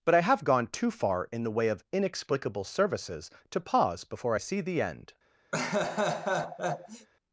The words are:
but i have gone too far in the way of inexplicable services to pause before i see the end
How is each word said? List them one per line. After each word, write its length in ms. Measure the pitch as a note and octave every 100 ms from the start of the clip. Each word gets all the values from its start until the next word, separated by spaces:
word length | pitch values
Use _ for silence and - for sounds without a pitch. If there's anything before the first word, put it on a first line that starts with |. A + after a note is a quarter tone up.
but 120 | -
i 60 | E3+
have 220 | F3+ C4
gone 220 | C#3+ B2+
too 240 | A#2 - A#3+
far 400 | - G#2+ F#2 F#2
in 120 | A#2
the 80 | A2+
way 160 | G#2+ A2+
of 160 | G#2 _
inexplicable 720 | F#3+ F#3+ - - C3+ B2+ G2+
services 680 | F#2+ - F#3+ E3+ - D#2+ - - _
to 100 | -
pause 420 | - B3+ A2 F2
before 320 | - A2 B2
i 60 | G#2+
see 220 | - G3+
the 200 | F3+ E3
end 340 | G2+ B1+ - _ _ _ _ - - G#3 - - F#3+ D#3 G3 F3+ - - F3 - - A3+ - _ _